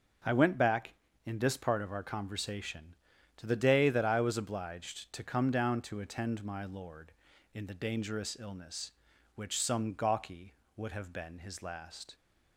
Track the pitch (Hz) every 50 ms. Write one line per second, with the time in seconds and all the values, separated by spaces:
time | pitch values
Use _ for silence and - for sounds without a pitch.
0 | _ _ _ _ - 113 120 120 151 180 - 127 123 113 110 120 - - _ _
1 | _ _ _ _ _ 113 113 110 117 135 131 - - 127 113 104 104 92 101 101
2 | 95 - - 107 101 95 101 98 - - 104 101 - - - 82 78 82 87 _
3 | _ _ _ _ _ _ _ - - 110 120 110 120 131 135 139 143 143 123 123
4 | 110 110 110 117 117 120 107 113 104 92 104 98 90 85 85 87 - - - -
5 | - _ - - 104 - - 123 127 131 123 123 120 120 120 117 - - 107 104
6 | 98 95 - - 117 117 113 107 101 104 98 98 101 95 92 98 92 87 78 78
7 | 82 82 _ _ _ _ - _ _ _ _ 107 104 92 101 87 107 110 113 113
8 | 107 101 110 110 101 - - - 113 101 98 92 85 80 - - - - _ _
9 | _ _ _ _ _ _ _ - 107 95 - - - - 123 113 110 110 95 -
10 | 113 110 110 110 - - 92 85 90 98 _ _ _ _ _ - 107 110 92 104
11 | 101 87 87 92 82 82 85 87 82 101 92 - 92 90 85 82 80 82 - -
12 | - - - _ _ _ _ _ _ _ _